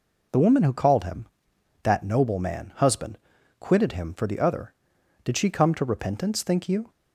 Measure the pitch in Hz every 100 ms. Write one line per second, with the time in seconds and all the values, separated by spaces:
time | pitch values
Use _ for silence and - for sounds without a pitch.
0 | _ _ _ 127 185 277 151 123 143 131
1 | 87 78 - _ _ _ _ _ - 101
2 | 98 120 127 95 90 85 95 - 135 -
3 | - 101 _ _ _ _ - 196 208 87
4 | 85 - 104 - 160 - - _ _ _
5 | _ _ - 120 202 - 160 160 131 107
6 | 101 104 190 214 - 180 180 196 233 _
7 | _